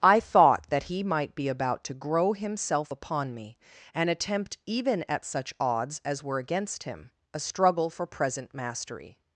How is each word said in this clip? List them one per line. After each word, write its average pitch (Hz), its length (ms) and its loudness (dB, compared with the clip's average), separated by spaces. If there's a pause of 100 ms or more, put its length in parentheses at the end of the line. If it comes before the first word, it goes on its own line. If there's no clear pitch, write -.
I 196 160 8
thought 160 500 6
that 143 140 0
he 185 200 -6
might 156 320 -2
be 139 120 -2
about 131 360 -2
to - 100 -10
grow 160 400 0
himself 202 580 -4
upon 139 460 -6
me, 110 220 -16 (380)
and 170 160 0
attempt 202 560 -4
even 233 420 0
at - 160 -4
such - 340 -6
odds 127 460 -2
as 143 180 -4
were 135 160 -4
against 175 440 -4
him, 107 300 -12 (200)
a - 60 -10
struggle 175 500 2
for 190 180 -6
present 131 460 -4
mastery. 120 680 -10 (160)